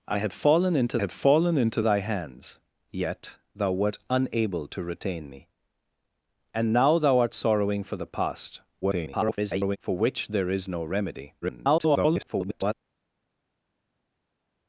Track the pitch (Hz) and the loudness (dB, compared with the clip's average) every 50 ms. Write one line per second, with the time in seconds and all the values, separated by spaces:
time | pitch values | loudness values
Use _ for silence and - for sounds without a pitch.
0 | _ - 101 101 104 98 - - - 147 156 170 185 185 175 139 120 117 - - | _ -2 -2 -2 -2 -4 -6 2 4 4 6 6 4 2 2 2 2 2 2 0
1 | 104 92 - - - 139 143 160 170 175 170 147 120 113 - 120 107 113 104 101 | -2 -2 -4 2 4 6 6 6 4 4 4 4 2 2 2 2 2 2 2 2
2 | 95 110 110 92 82 69 64 62 - - - _ _ _ _ _ _ _ - 92 | 0 -2 -4 -4 -4 -8 -12 -16 -18 -18 -18 _ _ _ _ _ _ _ -4 -4
3 | 90 82 92 _ - - - _ _ _ _ 101 104 95 92 95 101 104 104 - | -2 -2 -4 _ -10 -18 -18 _ _ _ _ -2 -2 0 0 2 0 0 -2 -4
4 | _ _ 127 127 131 123 - 117 113 104 92 82 73 - - 101 87 85 87 _ | _ _ 0 0 0 0 0 -2 -2 0 -2 -6 -6 -6 -8 -6 -6 -6 -8 _
5 | - 101 90 82 78 69 69 67 - _ _ _ _ _ _ _ _ _ _ _ | -6 -6 -6 -6 -10 -12 -16 -18 -20 _ _ _ _ _ _ _ _ _ _ _
6 | _ _ _ _ _ _ _ _ _ _ - 113 113 113 113 123 127 143 160 170 | _ _ _ _ _ _ _ _ _ _ -4 -2 0 2 4 4 4 4 4 4
7 | 151 143 131 123 120 113 - - - 117 107 104 101 101 101 101 98 - 104 90 | 4 4 4 4 4 2 0 0 2 2 2 4 2 0 0 -2 -2 -6 -6 -8
8 | 87 - - - 92 78 - - - - - - _ _ _ _ 95 98 98 90 | -8 -8 -2 -2 -2 -2 -2 -6 -12 -12 -14 -18 _ _ _ _ -2 0 0 0
9 | 80 - - 104 92 107 - - 104 101 98 98 98 98 101 - - - 95 87 | -4 -4 -2 -2 -2 0 0 -2 -4 -2 -2 -2 -2 -2 -4 -4 -4 -4 -2 0
10 | 107 131 - - - - 104 101 92 90 95 98 95 95 90 85 82 78 92 101 | 0 0 0 -4 -8 -2 -2 -2 0 0 0 -2 -2 -4 -4 -4 -4 -2 -2 -2
11 | 101 85 - - 71 71 _ _ - 113 123 117 123 139 151 165 - 160 147 - | -2 -4 -6 -8 -14 -14 _ _ -6 -6 -6 -4 0 0 0 2 2 2 2 2
12 | - 156 165 - - _ - 101 92 98 - _ - 101 107 _ _ _ _ _ | 2 2 0 -2 -4 _ -4 -4 -4 -4 -6 _ -2 -4 -4 _ _ _ _ _
13 | _ _ _ _ _ _ _ _ _ _ _ _ _ _ _ _ _ _ _ _ | _ _ _ _ _ _ _ _ _ _ _ _ _ _ _ _ _ _ _ _
14 | _ _ _ _ _ _ _ _ _ _ _ _ _ | _ _ _ _ _ _ _ _ _ _ _ _ _